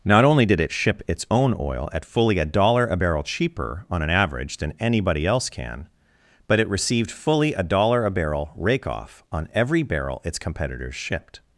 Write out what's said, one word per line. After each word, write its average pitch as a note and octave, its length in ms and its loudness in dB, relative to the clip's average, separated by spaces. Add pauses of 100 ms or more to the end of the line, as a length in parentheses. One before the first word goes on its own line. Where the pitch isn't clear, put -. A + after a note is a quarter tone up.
Not G#2 220 6
only C#3+ 200 6
did G2 140 4
it D#2 120 0
ship - 360 -2
its - 220 -4
own A#2+ 300 2
oil C2+ 340 -4
at D#2+ 120 -6
fully A2+ 340 2
a D#2 60 2
dollar G#2 420 2
a F2+ 100 -2
barrel E2+ 280 0
cheaper D#2+ 680 -6
on F2 100 -2
an D2+ 80 -2
average D2+ 480 0
than D2+ 220 -6
anybody F#2 460 0
else A#2 240 -2
can, A#1+ 400 -12 (580)
but G#2+ 120 4
it A2 100 0
received G#2+ 420 -2
fully D3+ 420 0
a F#2+ 100 -2
dollar G#2+ 420 2
a G2+ 60 0
barrel D2+ 440 -2
"rake A#2 320 -2
off" A1 440 -10
on D#2+ 220 -4
every C#3+ 300 2
barrel C#2 400 -4
its - 160 -6
competitors C2 560 -6
shipped. - 460 -8 (160)